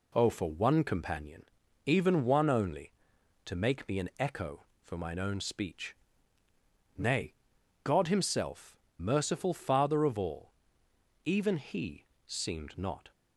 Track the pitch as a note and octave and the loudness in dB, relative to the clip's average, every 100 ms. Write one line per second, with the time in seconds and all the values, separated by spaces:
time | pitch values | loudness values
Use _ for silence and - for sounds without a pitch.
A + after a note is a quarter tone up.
0 | _ A#2+ A#2 - E2+ D#2 A#2 D#3 D3 F#2 | _ 4 4 4 -4 2 4 4 2 -2
1 | - D#2 D2+ D2+ - _ _ _ - F3+ | -2 -6 -8 -16 -20 _ _ _ 2 4
2 | F3+ F3 A#2+ C#3+ D3+ A#2+ F#2+ D2 D2 _ | 4 4 4 4 4 2 2 -4 -12 _
3 | _ _ _ _ - F2+ A2 C#3 - G2 | _ _ _ _ -8 -2 0 -2 -4 -4
4 | F2+ - C3 - E2 D2 _ _ - E2+ | -4 -4 -4 -4 -8 -8 _ _ -12 -8
5 | E2 E2+ G2 G2 - - F#2+ - - - | -6 -4 -4 -4 -6 -6 -8 -8 -14 -14
6 | _ _ _ _ _ _ _ _ _ - | _ _ _ _ _ _ _ _ _ -2
7 | G#2+ B2+ - _ _ _ _ _ - D#3+ | 0 0 -2 _ _ _ _ _ 2 2
8 | E3 G3+ E3 B2 D#2 - - - _ - | 4 0 0 -2 -2 -8 -18 -20 _ -8
9 | F2 D3 - E3+ F#3 E3 - C3+ D3 D3+ | 0 0 0 -2 -2 -4 2 2 4 2
10 | D3+ G#2+ F2+ C#2+ - _ _ _ _ _ | 2 0 -4 -6 -14 _ _ _ _ _
11 | _ _ - G3 G3+ E3+ - G#3 F#2 C#2 | _ _ -2 0 2 -2 -4 -6 -6 -10
12 | _ _ _ - - D#2+ D2 - F#2 - | _ _ _ -8 -6 -6 -8 -6 -4 -6
13 | - _ _ | -12 _ _